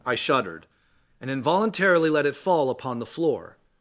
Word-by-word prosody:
I -, -, -1 dB
shuddered, -, -, 0 dB, 0.5 s
and 130 Hz, +2 st, -9 dB
involuntarily 180 Hz, -, +2 dB
let 145 Hz, -1 st, +1 dB
it 145 Hz, 0 st, -2 dB
fall 150 Hz, -5 st, 0 dB
upon 125 Hz, -2 st, -7 dB
the 115 Hz, -, -8 dB
floor. 165 Hz, 0 st, -4 dB
150 Hz, 160 wpm, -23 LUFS, 135-180 Hz, 0.5 s, involuntarily